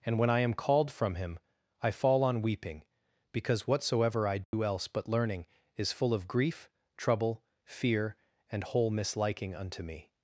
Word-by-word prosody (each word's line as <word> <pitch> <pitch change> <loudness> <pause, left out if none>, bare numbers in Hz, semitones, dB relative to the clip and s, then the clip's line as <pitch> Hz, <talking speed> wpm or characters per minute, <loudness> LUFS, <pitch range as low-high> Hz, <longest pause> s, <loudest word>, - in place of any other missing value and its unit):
And 115 -1 +1
when 120 +1 +5
I 120 0 +5
am 120 -1 +3
called 145 +4 +3
from 115 -7 -1
him, 85 -1 -7 0.4
I - - +2
fall 130 0 +4
on 125 -3 +2
weeping, 100 -8 -4 0.5
because 115 -5 -1
whatsoever 115 -5 +3
I 100 -1 0
do 110 +3 -3
else 100 -4 -1
but - - -5
learning, 110 -6 0 0.3
is - - 0
full 125 -3 +1
of 95 -5 -1
grief, 130 +9 0 0.3
trouble, 115 0 +1 0.2
fear, 110 -4 0 0.4
and 105 -2 -3
whole 115 +4 +1
misliking 105 -2 -2
unto 95 0 -8
me. 80 -1 -12
110 Hz, 170 wpm, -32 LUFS, 100-120 Hz, 0.5 s, when